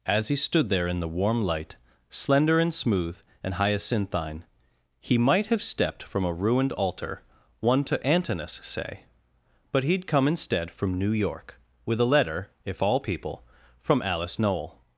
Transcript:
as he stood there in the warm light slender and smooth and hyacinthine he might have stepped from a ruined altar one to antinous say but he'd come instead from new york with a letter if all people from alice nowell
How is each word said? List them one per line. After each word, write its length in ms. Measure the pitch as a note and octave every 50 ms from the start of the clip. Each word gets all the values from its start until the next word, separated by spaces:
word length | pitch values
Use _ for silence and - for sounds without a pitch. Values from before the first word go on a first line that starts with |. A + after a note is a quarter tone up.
| _
as 240 | - G2+ A2 A2 -
he 60 | C#3+
stood 340 | C#3 - - - D#3+ C3+ G2
there 180 | G2 F2+ F2
in 120 | F2 F2+ F2
the 80 | E2+
warm 360 | E2 E2 F2 F#2+ G#2+ A#2 A#2 G#2+
light 320 | F2+ E2 D#2 D#2+ - - _ _ _ _ _ _ _
slender 500 | - - - - C3+ C#3+ D3+ D#3 D#3+ E3
and 140 | E3 E3+ D#3
smooth 460 | - - A#2+ G#2 F#2 E2+ E2 E2+ - _ _ _ _ -
and 120 | G2 F2+
hyacinthine 920 | F2+ G2+ G#2 G#2 G2 - - A#2+ G#2+ G2+ - - F2 D#2+ D#2 D2+ D#2+ - _ _ _ _ _ _ _ _ _ _ _
he 180 | - - A#2+
might 300 | A#2+ A#2+ B2+ D#3+ G3 G#3+
have 140 | - A#3 G#3
stepped 420 | - - - - F#2 D#2 - -
from 240 | - - - G2 F#2+
a 80 | F2
ruined 400 | E2+ E2+ F#2+ A2 A#2+ C3 C3+ C3+
altar 500 | - - G2+ F#2 - - - D#2+ G2 - _ _ _ _ _ _ _ _
one 220 | - A#2 B2+ C#3 C#3+
to 160 | - D3+ - -
antinous 540 | C3 D#3+ F3+ F3 - G#2+ D#2+ D#2 - - -
say 380 | - - - - - - - - - _ _ _ _ _ _ _ _ _ _ _ _ _
but 120 | - C3+
he'd 240 | C3 D3 F#3 F#3+ F#3
come 200 | - D#3 C#3+ C3+
instead 440 | C#3+ E3+ E3+ - - A2 F2 E2+ E2
from 260 | - - G2+ F#2+ F#2
new 160 | F2+ F#2+ G#2
york 480 | A2 G#2+ G2+ E2+ D2+ - - - - _ _ _ _ _ _
with 160 | A2 A2+ A2
a 40 | A#2+
letter 460 | B2 C#3 D3 C3 D#2+ D#2 F2 G2+ - _ _ _
if 160 | G2 F2+ -
all 200 | F#2+ G2+ A#2 C#3
people 440 | C#3 - F2+ D2+ - D#2 - - - _ _ _ - - _ _
from 220 | _ - D3+ B2
alice 380 | - G2 F2+ E2 E2+ F2 - -
nowell 400 | A2 G#2 F#2+ E2 D2+ D#2+ - _ _ _ _